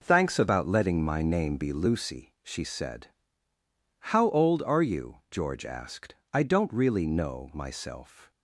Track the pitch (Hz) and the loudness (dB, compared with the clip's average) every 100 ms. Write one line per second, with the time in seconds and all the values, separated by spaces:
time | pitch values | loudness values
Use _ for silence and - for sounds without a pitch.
0 | - 180 185 - 101 95 78 107 92 85 | 4 4 4 2 2 2 4 2 4 2
1 | 78 78 80 85 76 71 73 71 110 117 | 2 0 2 2 0 -2 -4 0 0 0
2 | - 64 - _ - - 76 - 69 60 | -4 -12 -16 _ -12 -8 -8 -6 -8 -8
3 | - _ _ _ _ _ _ _ _ _ | -18 _ _ _ _ _ _ _ _ _
4 | - 220 233 151 160 170 - 151 151 78 | 0 2 4 4 4 2 0 0 2 -2
5 | 60 - _ - 73 65 - 62 62 - | -6 -16 _ -4 -4 -4 -8 -10 -12 -16
6 | - - _ 139 139 190 214 110 131 104 | -18 -20 _ -2 2 2 2 2 2 2
7 | 80 80 76 64 69 73 67 - - 62 | 2 0 -2 -6 -12 -10 -10 -10 -12 -12
8 | - - - _ | -16 -20 -20 _